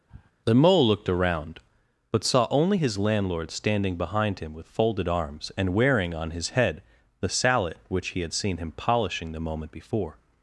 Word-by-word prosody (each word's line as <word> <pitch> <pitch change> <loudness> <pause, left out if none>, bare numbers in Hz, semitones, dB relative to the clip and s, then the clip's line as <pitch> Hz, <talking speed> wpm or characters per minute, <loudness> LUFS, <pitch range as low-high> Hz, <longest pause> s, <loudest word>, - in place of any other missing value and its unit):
The 115 - +4
Mole 165 +3 +8
looked 105 -4 +1
around, 90 -3 -1 0.5
but - - +1
saw - - +4
only 165 +10 +3
his 135 - 0
landlord 95 -6 -1
standing 100 +1 -1
behind 95 +3 -2
him 80 -1 -11
with 80 - -15
folded 110 -5 -1
arms 80 -3 -3
and 95 -2 -1
wearing 110 -8 +3
on 80 0 -6
his 85 0 -4
head - - +1 0.4
the - - -2
sallet 125 -1 +2
which 95 0 -3
he 90 - -5
had 80 -3 -6
seen 95 -5 -1
him 80 -1 -8
polishing 95 -5 -1
the 80 - -9
moment 80 -1 -7
before. - - -6
90 Hz, 180 wpm, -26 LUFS, 80-110 Hz, 0.5 s, Mole